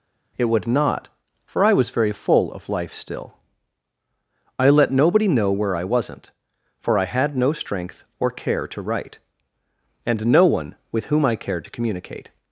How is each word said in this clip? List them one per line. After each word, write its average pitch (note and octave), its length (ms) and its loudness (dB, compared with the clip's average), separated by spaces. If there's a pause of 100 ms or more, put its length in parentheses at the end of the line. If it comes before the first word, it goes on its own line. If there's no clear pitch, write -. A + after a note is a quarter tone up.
(360)
It B2 80 2
would A2+ 220 0
not, B2+ 420 0 (380)
for F#3 180 0
I G#3+ 80 4
was C3+ 160 2
very G#2+ 240 0
full A#2+ 400 2
of - 160 -12
life F2+ 240 -4
still. - 460 -12 (1200)
I C3 100 4
let D3 240 4
nobody F3 340 2
know A2 240 2
where G2 240 -2
I F2 100 -4
wasn't, G2 460 -4 (480)
for A2 200 0
I F#2+ 60 2
had B2+ 300 -2
no C3 180 0
strength - 520 -8 (140)
or B2 120 -2
care F#2 360 -4
to - 140 -10
write, G2+ 380 -8 (880)
and A2 220 -2
no D3+ 180 6
one E2 300 0 (160)
with A2+ 160 -4
whom D3+ 180 0
I A#2 100 0
cared F2+ 300 -6
to - 80 -20
communicate. - 600 -6 (180)